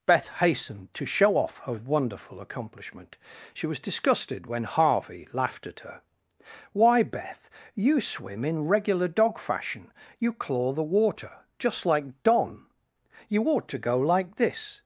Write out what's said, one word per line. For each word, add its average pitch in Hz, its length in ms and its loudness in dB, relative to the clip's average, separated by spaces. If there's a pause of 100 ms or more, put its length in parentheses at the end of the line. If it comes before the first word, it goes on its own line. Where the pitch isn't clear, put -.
Beth 175 200 4
hastened 110 680 -2
to 139 100 -6
show 196 320 4
off - 280 -2
her 123 80 -4
wonderful 113 680 -4
accomplishment. - 760 -12 (360)
She - 140 -4
was 156 120 -4
disgusted - 680 -2
when 117 160 -4
Harvey 107 680 2
laughed - 360 -4
at - 140 -14
her. - 200 -14 (720)
"Why, 233 300 6
Beth, - 480 -8 (240)
you 254 260 2
swim 101 420 -8
in 156 240 -2
regular 190 400 2
dog 220 300 2
fashion. - 560 -6 (240)
You 233 160 0
claw 127 400 -2
the 151 80 -2
water 190 500 0 (280)
just - 260 -2
like 151 380 0
Don. 220 420 2 (600)
You 208 160 2
ought 277 240 2
to 143 100 -6
go 120 220 0
like 175 380 2
this." - 480 -2